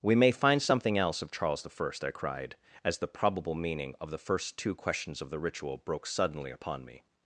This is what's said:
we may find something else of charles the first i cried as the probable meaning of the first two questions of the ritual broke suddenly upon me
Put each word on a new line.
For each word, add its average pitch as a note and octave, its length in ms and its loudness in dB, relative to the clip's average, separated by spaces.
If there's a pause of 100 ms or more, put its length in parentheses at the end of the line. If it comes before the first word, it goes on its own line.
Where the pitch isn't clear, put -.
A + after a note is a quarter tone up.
we G#2+ 140 6
may B2 160 8
find C#3 300 4
something A#2 360 2
else F2 240 2
of D#2+ 100 -8
charles D2+ 300 -2
the - 80 -14
first - 340 -6
i C#2 80 -2
cried C2+ 440 -6 (280)
as F2 140 0
the F2 100 -2
probable F2+ 480 0
meaning D#2+ 460 -4
of D#2+ 80 -8
the D#2 80 -6
first - 400 -2
two G#2 160 -2
questions - 480 -4
of C#2+ 80 -8
the D2+ 100 -6
ritual D2+ 380 -4
broke D2+ 300 -6
suddenly D2+ 440 -2
upon C2 340 -8
me B1 180 -18 (220)